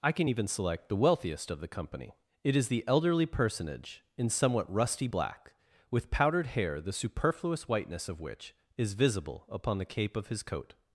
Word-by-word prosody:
I 145 - +6
can 165 -3 +2
even 115 -5 +1
select 90 -5 -2
the - - -1
wealthiest - - +3
of - - -5
the - - -8
company. - - -9 0.3
It 140 0 +3
is 135 -5 +4
the 120 -2 0
elderly 165 +4 +5
personage 85 - -3
in 120 -2 0
somewhat 115 -5 +3
rusty 120 +4 +1
black, 120 - -4 0.3
with 120 -1 -1
powdered 155 +2 +4
hair 75 -10 -1
the 95 - -5
superfluous 165 - -1
whiteness 95 -6 -2
of 85 -5 -8
which 80 - -11 0.2
is 110 -4 0
visible 115 -2 +1
upon 105 - -2
the 95 - -4
cape 105 +1 -3
of 110 -1 -4
his 110 -2 -3
coat. - - -8
115 Hz, 185 wpm, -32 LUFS, 100-140 Hz, 0.3 s, I